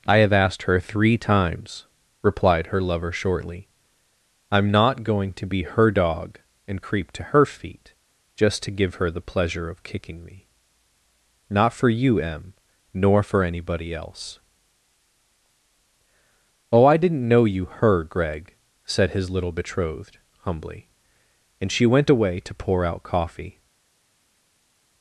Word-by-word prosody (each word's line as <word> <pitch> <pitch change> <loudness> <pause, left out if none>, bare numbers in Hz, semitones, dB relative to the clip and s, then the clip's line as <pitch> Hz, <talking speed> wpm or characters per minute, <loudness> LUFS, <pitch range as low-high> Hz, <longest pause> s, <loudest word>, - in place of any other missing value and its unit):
"I 100 - +5
have 105 -1 +5
asked 95 -1 +2
her 90 0 +2
three 110 +4 +2
times," 100 -6 -1 0.3
replied 85 -3 +2
her 95 - -2
lover 85 -2 -3
shortly. 90 0 -5 0.8
"I'm 100 0 +3
not 115 +4 +3
going 100 -4 -2
to 100 - -10
be 95 -1 -3
her 110 +3 +3
dog, 85 -5 -2 0.3
and 95 -2 -9
creep - - -5
to - - -11
her - - +5
feet, - - -15 0.4
just 105 -1 +1
to - - -6
give 95 -2 -2
her 90 -2 -2
the 85 +1 -9
pleasure 85 -2 -4
of 85 0 -14
kicking 85 +1 -13
me 95 +2 -23 1.1
not 100 +4 +3
for 125 +2 +1
you, 115 0 +2
Em, 85 +4 -7 0.4
nor 100 +2 +3
for 100 -1 0
anybody 85 -1 -6
else." 80 - -12 2.3
"Oh, 115 +2 +8
I 150 +3 +7
didn't 160 -9 0
know 120 0 +6
you 95 -3 -1
her, 95 -4 +1
Greg," 80 -1 -6 0.3
said - - +1
his 95 -2 -4
little 90 -2 -4
betrothed, 85 -1 -7 0.2
humbly; 80 -5 -10 0.7
and 95 0 -5
she 120 - +4
went 140 +5 +4
away 105 -10 +3
to 105 - -13
pour 95 -2 -2
out 85 - -5
coffee. 85 -2 -6
95 Hz, 140 wpm, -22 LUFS, 85-105 Hz, 2.3 s, Oh